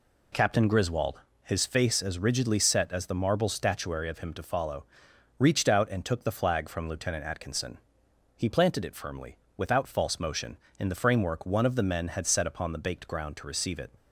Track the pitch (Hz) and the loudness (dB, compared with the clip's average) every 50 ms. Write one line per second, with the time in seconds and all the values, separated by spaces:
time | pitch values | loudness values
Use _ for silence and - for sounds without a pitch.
0 | _ _ _ _ _ _ - - 113 104 - 120 113 101 107 110 98 85 82 80 | _ _ _ _ _ _ 0 0 0 4 4 4 4 6 6 4 4 4 0 0
1 | 73 69 69 - - _ _ _ _ - 104 92 - - - 127 123 120 - - | 0 -2 -4 -8 -20 _ _ _ _ -2 0 0 0 2 2 2 4 4 2 0
2 | 98 98 87 87 95 117 123 127 127 113 107 101 - - - 107 87 - 90 92 | -2 -2 -4 0 0 2 2 2 2 2 2 4 4 4 4 2 0 0 -2 -6
3 | 92 - 92 90 95 95 104 104 117 101 - - - 104 90 - - 92 82 78 | -4 -2 -2 0 2 2 2 2 0 -2 -2 0 0 0 0 0 -4 -4 -4 -4
4 | 80 82 80 - - 85 76 - 80 - - 87 82 78 73 69 - _ _ - | -4 -6 -6 -6 -8 -8 -8 -10 -8 -4 -4 -2 -2 -4 -6 -8 -12 _ _ -20
5 | - - - - _ _ _ _ 123 156 - - - 131 107 101 110 - 98 90 | -20 -20 -20 -20 _ _ _ _ 4 4 4 4 4 4 6 6 4 2 -2 -8
6 | 85 - 123 120 - 113 - - - 90 85 80 78 - - 85 82 80 78 78 | -2 -2 -4 -2 -2 -6 -2 0 0 2 2 0 -2 -4 -8 -6 -6 -6 -6 -6
7 | - 92 82 78 73 78 80 - - - - - - 62 58 - _ _ _ _ | -6 -6 -6 -4 -6 -8 -8 -8 -10 -8 -8 -6 -6 -8 -12 -16 _ _ _ _
8 | _ _ _ _ _ _ _ _ - 110 - 160 175 185 - 135 90 78 - - | _ _ _ _ _ _ _ _ -4 0 2 4 2 4 2 -2 -6 -6 -10 -10
9 | - 73 69 67 65 64 - _ _ _ _ - 95 - 123 135 131 - - 101 | -10 -10 -10 -10 -12 -14 -18 _ _ _ _ -6 -2 2 2 0 0 0 0 0
10 | 82 - - - 82 80 71 - - 58 - - _ _ _ _ 104 95 90 - | 0 0 -2 -2 -2 -2 -2 -4 -6 -8 -12 -14 _ _ _ _ -2 -2 -2 2
11 | - 120 123 117 101 85 80 - - 90 92 107 120 127 127 123 101 95 90 85 | 2 4 4 4 2 0 -2 -4 -2 0 2 2 2 2 2 2 0 0 0 0
12 | 85 87 - 98 85 - - 101 87 80 - - 90 82 82 78 - 92 87 - | -2 -4 -4 -4 -2 0 0 0 0 -2 -2 -4 -4 -4 -4 -4 -4 -6 -6 -6
13 | - - - 80 76 76 78 - - 71 69 - - 92 85 73 64 - - _ | -8 -8 -6 -6 -6 -6 -10 -10 -12 -8 -6 -4 -4 -4 -4 -6 -8 -12 -14 _
14 | _ _ | _ _